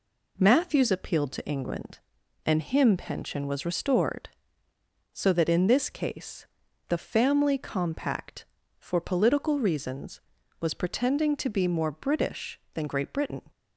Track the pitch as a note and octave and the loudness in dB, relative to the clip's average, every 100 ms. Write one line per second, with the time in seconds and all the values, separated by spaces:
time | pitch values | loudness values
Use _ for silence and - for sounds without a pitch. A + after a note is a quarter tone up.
0 | _ _ _ - F#3+ C#4 F4+ C#4 B3 F#3 | _ _ _ 2 4 6 4 2 2 0
1 | - D#3+ C#3+ - - C#3 B2+ - - - | 0 0 0 -4 -6 -4 -4 -6 -10 -18
2 | _ _ _ _ - D#3 - C4+ C4 F#3 | _ _ _ _ 0 0 2 4 4 4
3 | - C#3+ - C#3+ C#3+ C#3 E3+ - - B3 | -2 -6 -6 -6 -4 -4 -4 -4 2 2
4 | D#3 - - _ _ _ _ _ _ _ | 2 -2 -12 _ _ _ _ _ _ _
5 | _ - G3 E3+ D#3+ E3+ F#3 C4+ - - | _ 0 2 4 4 4 4 2 2 -6
6 | E3 - - - - _ _ _ _ E3+ | -6 -6 -14 -18 -20 _ _ _ _ -4
7 | - A3 B3+ D4 C#4+ C#4 - G3 E3+ D#3+ | 0 0 2 2 2 0 -2 -2 -2 -4
8 | C#3+ - - - - _ _ _ - F3 | -6 -6 -10 -20 -20 _ _ _ -2 -2
9 | - F3+ A3 C#4+ D#4 D4 A3 D3+ - C3+ | 0 2 2 2 0 0 0 -2 -4 -8
10 | D3+ - _ _ _ _ E3 - F3+ - | -10 -14 _ _ _ _ -6 -2 -6 -2
11 | B3 C#4+ D4+ C#4+ B3 G#3 F3+ E3+ D#3 D3 | 0 2 0 0 -2 0 0 0 -2 -2
12 | C4+ D4+ - - - - _ - D3+ C#3 | -2 0 -2 -4 -14 -16 _ -6 -2 -2
13 | C#3 - D4 C3+ - _ _ | -4 -4 -4 -6 -12 _ _